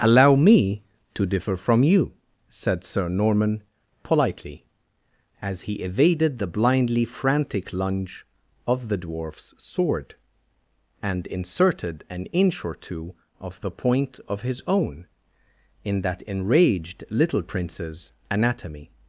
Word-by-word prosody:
"Allow 130 +5 +9
me 135 - +6 0.3
to 100 - -1
differ 95 +1 -1
from 115 +6 +3
you," 180 +4 +4 0.3
said - - 0
Sir 90 -3 +1
Norman, 105 +2 +1 0.4
politely, - - -1 0.8
as 95 -2 -3
he 105 -2 -6
evaded 150 - +2
the 100 -4 -3
blindly 120 +4 +2
frantic 135 -5 -2
lunge 95 0 -4 0.4
of 125 -1 -1
the 105 - 0
dwarf's 80 -3 -7
sword, - - +1 0.9
and 95 -3 -3
inserted 90 - 0
an 90 +1 -8
inch 185 0 +1
or 85 - -4
two 85 +1 -10 0.3
of - - -10
the - - -5
point 130 +1 -1
of 100 0 -5
his 125 +2 -3
own 150 - -1 0.8
in 100 -1 -1
that 90 -1 -3
enraged 95 - +1
little 140 - +1
prince's 85 -5 -4 0.2
anatomy. 100 -9 -2
105 Hz, 125 wpm, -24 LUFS, 90-130 Hz, 0.9 s, Allow